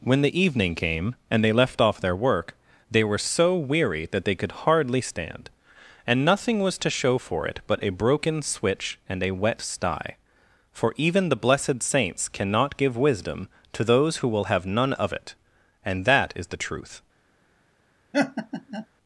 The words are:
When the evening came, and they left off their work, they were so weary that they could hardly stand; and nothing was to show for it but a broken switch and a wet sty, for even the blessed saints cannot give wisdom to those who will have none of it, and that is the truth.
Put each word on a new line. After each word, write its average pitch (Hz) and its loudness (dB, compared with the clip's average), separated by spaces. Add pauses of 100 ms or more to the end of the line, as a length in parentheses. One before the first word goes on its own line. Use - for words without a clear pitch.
When 135 4
the 143 0
evening 123 2
came, 82 -2 (160)
and 110 4
they 110 4
left 123 2
off 107 4
their 90 0
work, 101 -2 (320)
they 110 4
were 104 0
so 175 2
weary 127 -2
that 98 -4
they 101 0
could - -6
hardly 147 2
stand; - -10 (560)
and 127 2
nothing 202 2
was 190 -2
to 165 -2
show 127 0
for 78 -6
it 80 -8
but - 0
a 101 -2
broken 147 0
switch - -4
and 92 -2
a 95 0
wet 101 -2
sty, - -6 (560)
for - -2
even 170 0
the 117 0
blessed 127 2
saints - -2
cannot 107 0
give 139 0
wisdom 107 -2 (240)
to - -4
those 131 4
who 131 0
will 104 0
have 92 0
none 120 0
of 95 -2
it, - -10 (500)
and 95 -4
that 120 4
is - -8
the 78 -10
truth. - -10 (2000)